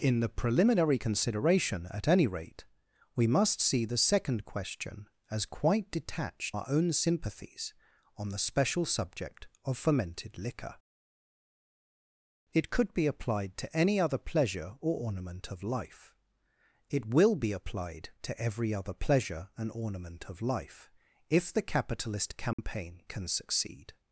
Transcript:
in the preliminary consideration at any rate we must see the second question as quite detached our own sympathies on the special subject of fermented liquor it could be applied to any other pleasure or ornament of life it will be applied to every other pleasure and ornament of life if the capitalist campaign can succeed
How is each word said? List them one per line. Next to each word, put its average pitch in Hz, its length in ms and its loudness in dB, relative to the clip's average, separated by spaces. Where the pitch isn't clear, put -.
in 123 180 4
the 113 100 2
preliminary 160 680 4
consideration 110 960 0
at - 160 -4
any 175 180 6
rate 87 400 -6
we 117 100 6
must 175 320 2
see 120 260 2
the 117 120 -4
second 135 480 2
question - 640 -8
as 110 160 -2
quite - 460 0
detached - 680 -6
our 101 160 -4
own 160 240 2
sympathies - 800 -4
on 104 140 -6
the 98 80 -6
special 147 480 0
subject - 600 -6
of 131 100 -2
fermented 110 600 0
liquor - 400 -8
it 160 160 2
could - 240 2
be 160 120 2
applied 104 520 -2
to - 180 -8
any 190 240 4
other 139 180 2
pleasure 98 600 0
or 160 220 -2
ornament 92 500 -6
of 95 100 -10
life 107 540 -6
it 117 240 -2
will 196 220 8
be 117 160 0
applied 87 560 -6
to - 180 -6
every 113 340 0
other 98 200 -4
pleasure 95 640 2
and 110 140 -4
ornament 90 580 -8
of 90 100 -12
life 113 480 -4
if - 240 2
the 214 100 2
capitalist - 760 -2
campaign 87 720 -6
can 90 180 -6
succeed - 640 -6